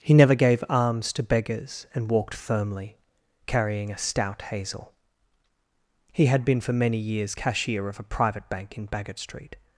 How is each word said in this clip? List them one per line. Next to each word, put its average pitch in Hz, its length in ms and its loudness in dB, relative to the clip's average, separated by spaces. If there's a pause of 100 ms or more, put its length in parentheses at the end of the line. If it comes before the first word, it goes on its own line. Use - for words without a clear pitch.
He 151 120 6
never 139 180 10
gave 123 340 4
alms 120 460 0
to - 100 -4
beggars 113 680 -4
and 113 160 -4
walked 110 240 0
firmly, 104 640 -4 (480)
carrying 104 460 -2
a 98 80 -10
stout - 420 -4
hazel. - 520 -10 (1200)
He 165 140 4
had 127 180 2
been 127 160 2
for 123 140 -2
many 120 240 0
years 107 380 -4
cashier 104 560 -4
of 101 100 -12
a 104 40 -14
private - 460 -2
bank 98 280 -8
in 104 100 -10
Baggot - 320 -8
Street. - 380 -14 (200)